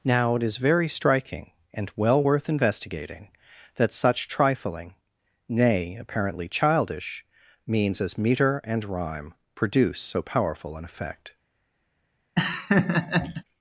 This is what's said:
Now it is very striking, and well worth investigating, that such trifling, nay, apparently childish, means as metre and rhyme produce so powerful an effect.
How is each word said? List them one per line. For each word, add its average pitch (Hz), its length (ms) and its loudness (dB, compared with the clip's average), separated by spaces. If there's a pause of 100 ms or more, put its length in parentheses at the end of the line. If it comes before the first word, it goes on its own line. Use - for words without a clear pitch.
Now 123 320 2
it 117 80 0
is 110 140 0
very 160 300 2
striking, 135 640 0 (220)
and 104 220 -6
well 120 280 4
worth 139 260 2
investigating, 104 800 -2 (460)
that 117 160 2
such - 380 2
trifling, 92 680 -2 (560)
nay, 110 460 2
apparently 92 520 -4
childish, 127 800 -2 (400)
means 104 340 0
as 95 180 -2
metre 127 460 0
and 110 200 -4
rhyme 80 500 -8 (220)
produce 110 440 2
so - 220 0
powerful 80 560 -4
an 82 80 -10
effect. - 480 -12 (2250)